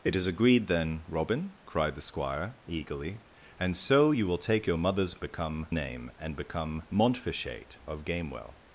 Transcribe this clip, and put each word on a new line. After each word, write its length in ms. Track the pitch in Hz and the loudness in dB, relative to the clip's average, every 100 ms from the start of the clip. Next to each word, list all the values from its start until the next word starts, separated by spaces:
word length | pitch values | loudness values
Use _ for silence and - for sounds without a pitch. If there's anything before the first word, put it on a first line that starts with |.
"It 120 | - | 2
is 100 | 92 | 2
agreed 420 | 90 87 120 123 95 | 0 4 6 6 6
then, 360 | 85 80 80 80 | 2 2 -4 -4
Robin?" 460 | 80 80 123 190 - | -2 0 0 -2 -10
cried 300 | - 85 76 | -6 -2 0
the 60 | 71 | -2
Squire, 540 | - 80 69 69 95 131 | -6 -4 -4 -4 -6 -10
eagerly. 540 | - 82 73 71 76 107 - - - - | -6 -6 -4 -6 -6 -10 -16 -20 -20 -4
"And 180 | 92 87 | -2 0
so 340 | - 135 151 | 4 6 6
you 160 | 139 95 | 4 2
will 120 | 87 | 0
take 280 | - 110 98 | 2 2 2
your 120 | 82 | 2
mother's 380 | 90 98 92 - | 2 2 0 -2
become 480 | 73 - 80 78 80 | -8 -6 -4 -4 -2
name 380 | 82 69 62 60 - | -2 -2 -8 -12 -10
and 160 | 80 | -8
become 480 | 73 76 87 78 78 - | -6 -6 -4 -4 -6 -2
Montfichet 840 | 98 120 123 90 80 - 58 50 - - | 2 2 2 -4 -4 -6 -10 -14 -16 -10
of 180 | 78 | -8
Gamewell?" 500 | 78 85 78 60 55 - - | -4 -4 -4 -8 -12 -18 -20